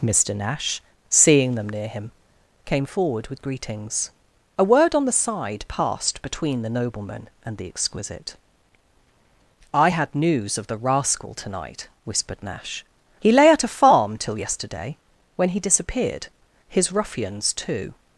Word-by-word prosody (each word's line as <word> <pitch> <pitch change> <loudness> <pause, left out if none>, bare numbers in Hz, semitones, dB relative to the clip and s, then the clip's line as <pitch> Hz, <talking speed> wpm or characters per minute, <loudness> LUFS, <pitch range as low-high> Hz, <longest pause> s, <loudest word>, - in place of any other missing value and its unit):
Mister 105 -3 +3
Nash, 110 +9 -4 0.3
seeing 140 -6 +7
them 105 -2 -6
near 105 0 -7
him, 110 +1 -11 0.5
came 140 -1 -1
forward 140 - -3
with 135 +1 -13
greetings. 115 -5 -5 0.5
A 190 - +4
word 295 - +5
on 290 -2 +2
the 250 - 0
side 170 - -1
passed - - -2
between 140 -7 -5
the 110 - -6
nobleman 115 -2 -7 0.2
and 110 -2 -10
the 90 - -11
exquisite. 85 - -6 1.4
"I 150 +3 +5
had 165 -5 -1
news 145 -10 0
of 110 - -9
the 115 - -6
rascal 130 +3 0
tonight," - - -11 0.2
whispered - - -3
Nash. - - -10 0.3
"He 215 +2 +4
lay 285 +4 +9
at 300 -6 +5
a - - -2
farm 220 - +5
till 110 -1 -6
yesterday, 100 - -6 0.4
when 180 0 +1
he 200 +3 -3
disappeared; 245 - 0 0.4
his 185 -2 +1
ruffians, 110 - -2
too." - - -7
130 Hz, 145 wpm, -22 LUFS, -, 1.4 s, lay